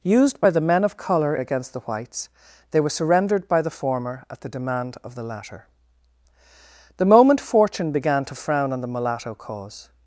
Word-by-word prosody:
Used 250 +9 +3
by 200 - +5
the 165 -3 0
men 170 +4 +2
of 205 - -1
color 155 -5 0
against 130 0 -5
the 125 - -9
whites, 110 0 -8 0.4
they 155 - +4
were 150 -1 -2
surrendered 185 +4 +1
by 170 -3 +2
the 165 - -5
former 130 -3 -5
at - - -16
the - - -11
demand 125 -1 -6
of 125 - -15
the 120 - -11
latter 115 -2 -13 1.3
the 185 - +1
moment 245 +8 +8
fortune 210 -7 +1
began 145 -1 0
to 140 - -13
frown 140 0 -2
on 130 -1 -5
the - - -6
mulatto 120 -2 -5
cause. 100 - -14
140 Hz, 185 wpm, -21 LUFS, 125-180 Hz, 1.3 s, moment